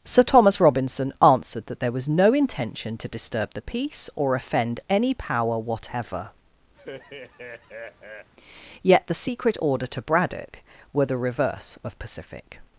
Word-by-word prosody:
Sir 250 - +7
Thomas 230 -6 +6
Robinson 135 -4 +3
answered 115 -3 +4
that - - -11
there 125 -2 -2
was 130 +3 -5
no 185 +8 +4
intention 120 - -3
to - - -9
disturb 115 -2 -3
the 105 - -10
peace 260 - -3
or 140 -3 -1
offend 120 -2 -3
any 225 +7 +1
Power 115 - -3
whatever; 115 +1 -8 2.5
yet 185 -1 +4
the 170 - -2
secret 240 +3 +1
order 130 -4 -2
to - - -7
Braddock - - -2 0.3
were 140 -1 +2
the 130 -1 -4
reverse 125 -1 -2
of - - -12
pacific. - - -8
130 Hz, 135 wpm, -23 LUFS, 120-200 Hz, 2.5 s, Sir